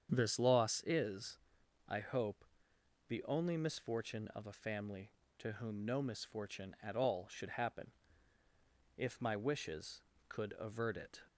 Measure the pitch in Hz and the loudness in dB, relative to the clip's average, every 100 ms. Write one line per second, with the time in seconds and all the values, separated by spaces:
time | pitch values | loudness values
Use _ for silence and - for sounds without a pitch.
0 | - 127 110 - 123 123 110 - - 165 | 2 4 4 6 8 8 6 0 2 2
1 | 107 98 - - - _ _ _ - 104 | 2 -2 -8 -14 -20 _ _ _ -4 -4
2 | - 131 107 - - _ _ _ _ _ | 0 0 0 -2 -16 _ _ _ _ _
3 | _ 117 - 151 175 165 156 - - 113 | _ -2 2 2 2 2 0 -2 -2 -2
4 | - 113 107 - 104 98 110 104 104 98 | -2 -4 -4 -6 -8 -6 -2 -2 -2 -6
5 | 98 _ _ - 113 104 117 104 107 135 | -8 _ _ -6 -6 -4 -4 -2 0 0
6 | 135 104 - 110 104 - 95 - 104 107 | 0 -4 -6 -6 -4 -6 -8 -8 -4 2
7 | 127 92 101 - 98 - 120 - - _ | 2 2 -4 -10 -6 -2 -2 -4 -12 _
8 | _ - - _ _ _ _ _ _ - | _ -20 -20 _ _ _ _ _ _ -4
9 | 127 - 120 104 120 147 - 78 - - | -4 0 0 2 0 0 -2 -6 -8 -14
10 | _ _ _ - 104 - 110 113 113 92 | _ _ _ -4 -4 -4 -6 -2 -2 -2
11 | 82 - - | -8 -16 -20